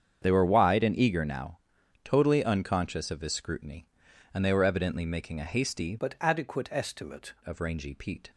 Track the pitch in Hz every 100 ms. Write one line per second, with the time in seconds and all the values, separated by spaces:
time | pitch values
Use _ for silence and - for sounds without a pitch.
0 | _ _ 92 92 90 110 92 104 110 98
1 | 123 87 76 67 67 - _ _ _ _
2 | - 135 147 147 113 98 92 92 87 80
3 | - 80 78 - - 82 73 76 - _
4 | _ - _ 95 98 98 95 90 90 85
5 | 82 85 - 80 78 120 135 - 82 110
6 | 135 - 165 160 139 139 123 143 - -
7 | 76 69 - - - 82 85 80 71 69
8 | - 90 -